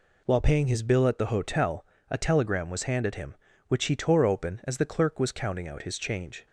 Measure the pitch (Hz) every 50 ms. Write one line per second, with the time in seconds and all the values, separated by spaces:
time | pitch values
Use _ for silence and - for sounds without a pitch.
0 | _ _ _ _ _ - 131 120 - 143 151 151 143 131 123 113 113 113 127 127
1 | 131 127 117 - 107 - 117 101 90 - - 160 131 87 78 - _ _ _ _
2 | _ _ - - - - 165 156 123 107 98 92 85 85 90 92 - - 127 127
3 | 117 101 - - 78 69 - _ _ _ _ _ _ _ 131 - - - 143 -
4 | - - 165 165 131 104 98 - - 85 92 113 - - 127 - 151 - - -
5 | 165 156 - - 131 123 - - - 104 90 90 87 78 71 - - 90 - -
6 | - - 113 92 90 - - - _ _